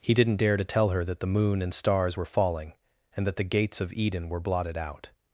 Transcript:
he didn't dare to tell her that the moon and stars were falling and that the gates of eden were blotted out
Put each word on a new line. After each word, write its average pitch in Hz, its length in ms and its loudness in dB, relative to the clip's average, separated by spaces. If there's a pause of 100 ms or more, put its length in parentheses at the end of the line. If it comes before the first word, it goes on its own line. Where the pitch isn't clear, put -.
he - 120 2
didn't 113 240 4
dare 104 200 4
to 98 80 -2
tell 107 240 2
her 90 160 0
that 90 140 -6
the 92 80 -2
moon 101 340 2
and 90 120 -2
stars 95 440 0
were 87 100 -4
falling 82 480 -2 (420)
and 101 120 -2
that 95 80 -4
the 101 80 -2
gates 107 380 0
of 90 120 -4
eden 92 360 -2
were 87 100 -4
blotted 85 380 -4
out 76 320 -10 (240)